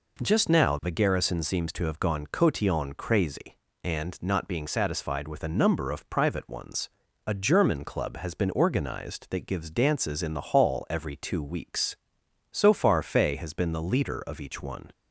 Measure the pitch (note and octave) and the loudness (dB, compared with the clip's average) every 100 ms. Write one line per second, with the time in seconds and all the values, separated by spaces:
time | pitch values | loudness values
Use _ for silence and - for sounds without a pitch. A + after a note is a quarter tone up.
0 | _ - B2 A3 - E3 F#2 D2 F2+ E2+ | _ -8 0 2 4 4 4 2 -2 2
1 | G2+ F#2 - F2 D#2+ F#2 E2 - E2 D#2 | 2 4 2 -2 0 -2 -2 -2 -2 0
2 | F2 D#2 D2 - E3+ - G2+ D#2+ C#2 C#2 | 0 0 -4 2 2 4 2 2 -2 -8
3 | - A2+ D#2+ C#2+ - _ _ _ F2+ D#2 | 0 2 2 -4 -16 _ _ _ -2 -2
4 | E2 - F#2 G2 - E2 D2 - G2 E2 | -4 -4 -2 -2 0 -4 -2 -2 -2 -2
5 | - C#2+ D2 D2+ E2 F2 G3 C3+ C2+ D2 | -4 -4 -4 -6 -2 2 2 2 -2 -4
6 | _ - D3 E2+ - A#1+ G1+ - - _ | _ -2 0 -2 -8 -12 -10 -10 -10 _
7 | _ _ - G2 G2+ F#3 E3 D2 C#2+ - | _ _ -6 -4 2 4 4 2 -4 -6
8 | A1 B1 F#2 - F#2+ - F3 A#2 C#2 G1+ | -6 -6 -8 -2 0 2 2 2 -2 -6
9 | G1+ - - F2+ - F2+ D#2+ E2 C#3 D3+ | -8 -10 -6 -6 -4 -6 -2 0 2 0
10 | E2 D2+ D#2+ D2+ - C#3 G2 C2 - E2 | -2 -2 -2 -4 2 2 4 0 -4 -4
11 | D#2 C#2+ - F2 C#2+ E2 - - - - | -4 -8 -4 -4 -2 -6 -6 -4 -4 -6
12 | _ _ _ _ _ - G#3 G#3 A#2 E2+ | _ _ _ _ _ 4 6 6 6 4
13 | - B2+ E2 C#2+ D#2+ - F2 D#2+ E2+ B2+ | 4 2 2 0 -6 -2 0 0 0 0
14 | C3+ A#1+ - D2 C#2 - C#2+ G1+ - _ | 0 -4 -6 -8 -8 -8 -8 -8 -12 _
15 | _ | _